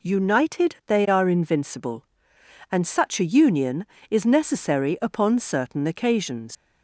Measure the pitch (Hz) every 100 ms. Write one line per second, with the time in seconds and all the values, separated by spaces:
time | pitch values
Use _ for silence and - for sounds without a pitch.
0 | 175 196 190 214 311 - 349 - - 208
1 | 202 190 185 175 160 156 139 127 123 117
2 | _ _ _ _ - - - 185 180 -
3 | - - 170 240 311 151 131 135 202 -
4 | - 214 233 285 311 - - 139 139 180
5 | 233 - 208 240 - 139 127 147 147 -
6 | 240 233 170 120 113 - _ _